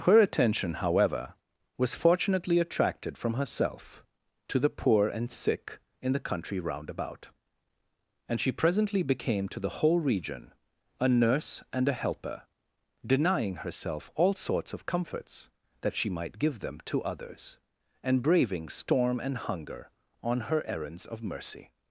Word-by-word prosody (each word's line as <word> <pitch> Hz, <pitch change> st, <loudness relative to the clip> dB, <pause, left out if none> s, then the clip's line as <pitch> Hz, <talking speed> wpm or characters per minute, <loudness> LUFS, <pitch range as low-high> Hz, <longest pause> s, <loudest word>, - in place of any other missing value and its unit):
Her 195 Hz, +5 st, +9 dB
attention, 110 Hz, -, +4 dB
however, -, -, +1 dB, 0.4 s
was 125 Hz, -1 st, +1 dB
fortunately 180 Hz, 0 st, +3 dB
attracted 170 Hz, 0 st, 0 dB
from 115 Hz, -1 st, -1 dB
herself 140 Hz, -1 st, -1 dB, 0.4 s
to -, -, +1 dB
the 145 Hz, +3 st, +3 dB
poor 105 Hz, -6 st, +3 dB
and 120 Hz, +3 st, -4 dB
sick -, -, +2 dB, 0.2 s
in 130 Hz, -, 0 dB
the 140 Hz, -, -1 dB
country 90 Hz, +3 st, -3 dB
round 75 Hz, -3 st, -5 dB
about; -, -, -7 dB, 1.0 s
and 120 Hz, -, -1 dB
she 130 Hz, -, +2 dB
presently 195 Hz, +6 st, +2 dB
became 115 Hz, -8 st, 0 dB
to -, -, -7 dB
the 100 Hz, -, -5 dB
whole 165 Hz, +3 st, +6 dB
region 125 Hz, -, -2 dB, 0.5 s
a 130 Hz, -, +3 dB
nurse 125 Hz, +3 st, +4 dB
and 130 Hz, +1 st, 0 dB
a 140 Hz, -, +4 dB
helper, 120 Hz, -, -5 dB, 0.6 s
denying 135 Hz, -, +2 dB
herself 75 Hz, 0 st, -3 dB
all 180 Hz, +5 st, +4 dB
sorts 190 Hz, -, -1 dB
of -, -, -9 dB
comforts 175 Hz, -1 st, -3 dB, 0.3 s
that -, -, -2 dB
she -, -, +1 dB
might 85 Hz, -2 st, -6 dB
give 145 Hz, -8 st, 0 dB
them -, -, -7 dB
to -, -, -1 dB
others, -, -, -8 dB, 0.4 s
and 130 Hz, -1 st, +2 dB
braving 105 Hz, -, +3 dB
storm 125 Hz, -1 st, +1 dB
and 135 Hz, +1 st, -3 dB
hunger 85 Hz, -9 st, -7 dB, 0.3 s
on 120 Hz, 0 st, -1 dB
her 155 Hz, -1 st, +1 dB
errands 80 Hz, +2 st, -5 dB
of 115 Hz, -1 st, -10 dB
mercy. 105 Hz, -6 st, -5 dB
125 Hz, 150 wpm, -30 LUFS, 105-160 Hz, 1.0 s, Her